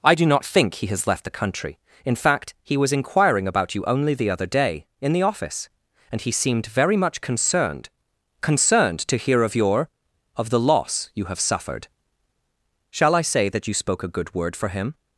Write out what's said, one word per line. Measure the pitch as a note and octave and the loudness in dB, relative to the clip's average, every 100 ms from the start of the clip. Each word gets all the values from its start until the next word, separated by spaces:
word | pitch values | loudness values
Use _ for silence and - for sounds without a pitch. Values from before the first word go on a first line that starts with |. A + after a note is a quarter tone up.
I | E3 | 4
do | E3 | 4
not | E3 C#3+ | 4 4
think | - G3 A2 | 4 2 2
he | - G2 | -2 -4
has | G2 - | -2 0
left | F2+ | -2
the | - - | -4 -6
country. | G2+ - D2 - _ _ | -6 -4 -10 -12 _ _
In | C3+ | -4
fact, | A#2+ D#3 C#3+ - _ | 2 2 2 -4 _
he | - C#3 | -4 0
was | C#3 | 2
inquiring | C#3 C3 F#3+ G3 G#2 F#2+ | 0 0 2 4 4 2
about | F#2+ F2+ | 0 0
you | G2+ | -2
only | G2 B2+ D3 | 0 0 0
the | C#3 G#2+ | 0 0
other | F2+ F#2 | 0 -2
day, | C3+ C3 D#2 - _ | 0 0 -2 -14 _
in | C#3 | -2
the | F3 | 0
office, | F#3+ G3+ D#2 - - _ _ _ _ | 0 -2 -10 -10 -12 _ _ _ _
and | A2+ | -6
he | A#2+ | -4
seemed | - C3+ A#2 - | -2 0 -2 -2
very | - D#3 G#3 | 0 2 2
much | F3+ - | 0 -4
concerned | - A#2+ - F#3 A2 C#2+ - _ _ _ _ _ | -6 -2 0 0 -2 -4 -14 _ _ _ _ _
concerned | - D3+ - A3+ B2+ E2 | 0 2 4 4 2 -2
to | - B2 | -2 -2
hear | - B2 | 2 2
of | A2+ A#2 | 2 2
your | G2+ G#2+ D#3 _ _ _ _ - | 2 2 -2 _ _ _ _ -8
of | A2+ | 0
the | A#2+ | 2
loss | B2+ D3 - - - | 4 2 0 -8 -6
you | - | -8
have | F#2 F#2 | -6 -4
suffered. | - A2+ - A#1 - _ _ _ _ _ _ _ _ _ _ | -2 -4 -6 -10 -12 _ _ _ _ _ _ _ _ _ _
Shall | - D3+ E3+ | 0 4 4
I | |
say | D#3+ C3+ G2+ | 2 0 2
that | G#2 - | 0 -2
you | |
spoke | G2+ - F#2 | -4 -2 -4
a | F#2 | -4
good | F2+ E2 | -6 -4
word | F2+ E2+ | -4 -4
for | - G#2 | -4 -4
him?" | F#2+ G#2+ - _ | -4 -6 -8 _